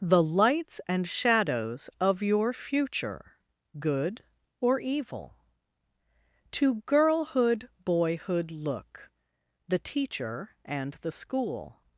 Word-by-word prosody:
The 180 -1 +6
lights 220 - +3
and 180 0 0
shadows 170 - +2
of 190 +1 +2
your 210 +4 +2
future, 280 +2 -3 0.4
good 155 - -1 0.4
or 255 +2 +3
evil? 270 0 -5 1.2
To 265 -6 +2
girlhood, 290 -6 +3 0.2
boyhood 170 0 0
look, 150 - -8 0.6
the 185 0 +1
teacher 175 - -4
and 140 0 -5
the 165 +2 -7
school. 260 +8 -5
195 Hz, 95 wpm, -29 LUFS, 165-255 Hz, 1.2 s, The